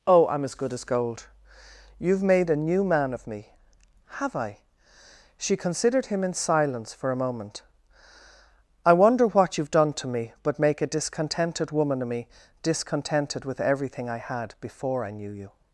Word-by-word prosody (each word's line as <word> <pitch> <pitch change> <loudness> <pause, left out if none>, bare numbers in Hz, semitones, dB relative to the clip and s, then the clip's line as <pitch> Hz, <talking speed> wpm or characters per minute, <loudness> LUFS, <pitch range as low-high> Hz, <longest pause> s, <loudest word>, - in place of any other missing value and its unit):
"Oh, 180 -3 +9
I'm 145 -1 -2
as 135 - -6
good 130 -2 -5
as 125 0 -7
gold. 120 -2 -3 0.7
You've 190 +3 +1
made 185 -2 +4
a 155 - +4
new 165 +6 +1
man 150 -8 +1
of 120 - -9
me!" 105 -2 -12 0.6
"Have 280 -1 -5
I?" - - -6 0.8
She 195 -2 0
considered 235 +9 +1
him 195 -2 -2
in 185 - -1
silence 145 -10 0
for 130 - -3
a 130 0 -3
moment. 115 -5 -6 1.2
"I 170 - +10
wonder 230 +7 +7
what 190 -3 +3
you've 150 -3 -3
done 155 -2 +5
to 140 - -6
me 115 -2 -5
but 150 -1 -2
make 150 -1 +2
a 150 - +1
discontented 155 +2 -2
woman 150 -3 0
of 125 - -4
me 120 -1 -6 0.3
discontented 150 -2 -2
with 130 -1 -7
everything 135 -2 -1
I 115 0 -5
had 115 -4 -7
before 130 +1 -4
I 100 - -8
knew 105 0 -11
you?" 100 -1 -14
145 Hz, 175 wpm, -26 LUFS, 125-170 Hz, 1.2 s, I